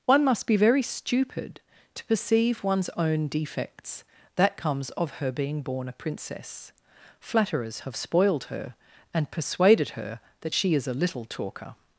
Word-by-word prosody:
One 275 +3 +7
must 260 -6 +3
be 220 - +5
very 230 +7 +6
stupid 255 +1 -2 0.3
to - - -9
perceive 225 +1 +2
one's 195 -2 +1
own 155 -2 +1
defects: 155 +1 -5 0.3
that 195 +2 +4
comes 140 -4 -2
of 170 -4 -3
her 135 -3 -1
being 145 +3 -3
born 130 -1 -5
a 125 - -8
princess; 150 +4 -8 0.5
flatterers 170 - -1
have 135 -4 -9
spoiled 175 -5 +2
her, - - -8 0.4
and 160 -5 -1
persuaded 185 +6 +5
her 110 +3 -8 0.2
that 160 - -3
she 185 -4 +3
is 140 -3 +1
a 125 - -1
little 130 -5 -2
talker. - - -8
165 Hz, 155 wpm, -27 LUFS, 140-210 Hz, 0.5 s, One